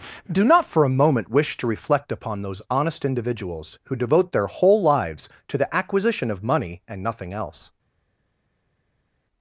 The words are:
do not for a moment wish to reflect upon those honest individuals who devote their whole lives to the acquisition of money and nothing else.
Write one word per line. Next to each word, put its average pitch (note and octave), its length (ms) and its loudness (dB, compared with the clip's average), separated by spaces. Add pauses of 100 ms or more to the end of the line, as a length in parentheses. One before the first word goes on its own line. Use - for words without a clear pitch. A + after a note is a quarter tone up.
(300)
do F3 120 2
not D#4+ 220 6
for - 180 2
a C3+ 60 4
moment C3 400 2
wish C#3+ 280 0
to B2 100 -4
reflect B2+ 440 -2
upon G#2 300 -6
those G2 180 -6 (120)
honest D3 340 -2
individuals A2 800 -4
who - 120 -6
devote C3+ 360 2
their G#2 160 0
whole G3+ 340 4
lives A#2+ 480 0 (200)
to - 80 -6
the C3+ 180 -2
acquisition F#3+ 560 -2
of G2 100 -6
money G#2+ 460 -4
and F#2+ 160 -10
nothing G2 300 -6
else. G2 400 -10 (1700)